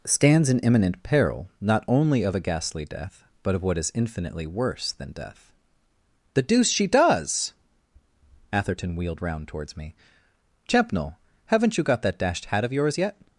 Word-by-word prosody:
stands 150 +1 +5
in 125 -1 +3
imminent 110 -7 +2
peril 135 -10 +1
not 110 +2 +1
only 130 0 +3
of 100 -1 -1
a 100 - -1
ghastly 80 -3 -4
death, - - -13 0.2
but 95 -1 0
of 95 - -4
what 90 -2 -1
is 80 - -2
infinitely 95 -9 -5
worse 120 +10 -3
than - - -14
death.' - - -15 0.8
'The 135 - +3
deuce 230 - +4
she 200 -2 +2
does!' - - +3 1.0
Atherton 95 -3 -3
wheeled 85 -1 -6
round 80 -3 -6
towards 75 0 -11
me. 75 +2 -13 0.7
'Champnell, 240 -1 +1 0.3
haven't 225 -2 +2
you 170 - +2
got 125 - +1
that 95 -2 -2
dashed 90 0 -3
hat 100 +2 -1
of 120 - -3
yours 145 +2 0
yet? 200 +3 -2
100 Hz, 165 wpm, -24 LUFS, 85-145 Hz, 1.0 s, stands